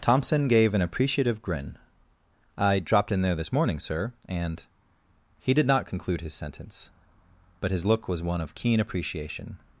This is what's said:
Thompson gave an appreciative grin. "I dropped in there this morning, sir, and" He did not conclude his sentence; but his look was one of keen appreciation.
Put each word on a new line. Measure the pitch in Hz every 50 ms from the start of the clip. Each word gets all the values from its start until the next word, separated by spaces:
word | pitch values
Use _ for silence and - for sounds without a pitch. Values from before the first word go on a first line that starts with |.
Thompson | - - 123 139 131 - 151 147 143
gave | 135 117 113 113 107 98
an | 101
appreciative | 90 85 - - 131 135 - - 127 123 113 104 -
grin. | - 85 71 69 80 - - - _ _ _ _ _ _ _ _ _ _ _ _ _ _
"I | - 101 101 98 98
dropped | 85 - 113 104 101 -
in | 104 95
there | 92 92 87
this | 78 80 - -
morning, | 139 165 127 85
sir, | 76 - - 80 80 95 120 - _ _
and" | - 92 87 87 85 82 - - _ _ _ _ _ _ _ _ _ _ _ _ _ _ _
He | - - 131
did | 147 143
not | 127 135 131 -
conclude | - - - - - 87 80
his | 82 80 -
sentence; | - 76 73 - - - - - - - - _ _ _ _ _ _ _ _ - _ _ _ _ _
but | - 90
his | 95 87 82
look | 101 113 110 -
was | - 90 82 85
one | 85 87 85
of | 80 - -
keen | - - 120 117 110
appreciation. | 107 - - 90 82 - - 80 76 78 - - 87 90 92 - - _ _ _